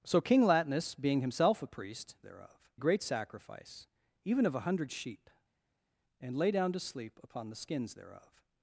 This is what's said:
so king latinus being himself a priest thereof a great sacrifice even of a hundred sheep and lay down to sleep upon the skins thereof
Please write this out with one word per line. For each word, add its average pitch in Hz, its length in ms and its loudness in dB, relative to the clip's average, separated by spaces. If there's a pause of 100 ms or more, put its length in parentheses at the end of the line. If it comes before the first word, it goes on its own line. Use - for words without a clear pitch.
so - 160 4
king 247 260 6
latinus 160 500 2
being 139 260 2
himself 165 400 2
a 131 60 -8
priest - 560 -12
thereof 95 520 -20
a 117 80 -10
great 180 180 2
sacrifice - 880 -8 (360)
even 247 220 2
of 143 100 2
a 123 60 -2
hundred 170 300 -2
sheep - 400 -12 (920)
and 123 140 -8
lay 180 160 2
down 185 220 2
to 180 60 -4
sleep - 440 -10
upon 113 260 -10
the 107 60 -12
skins 127 400 -6
thereof 95 480 -20 (180)